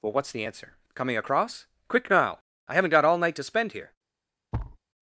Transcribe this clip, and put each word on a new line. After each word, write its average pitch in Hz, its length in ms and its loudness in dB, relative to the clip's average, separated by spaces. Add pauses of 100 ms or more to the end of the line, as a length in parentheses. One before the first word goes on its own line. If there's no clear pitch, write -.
Well, 107 120 -4
what's 135 180 -2
the 110 160 -8
answer? - 320 -14 (180)
Coming 127 240 -4
across? 151 480 -2 (220)
Quick 247 200 0
now! 135 300 2 (300)
I - 80 -6
haven't 175 160 2
got 156 120 8
all 170 140 6
night 170 180 0
to 143 80 -8
spend 220 280 -4
here!" - 220 -14 (1080)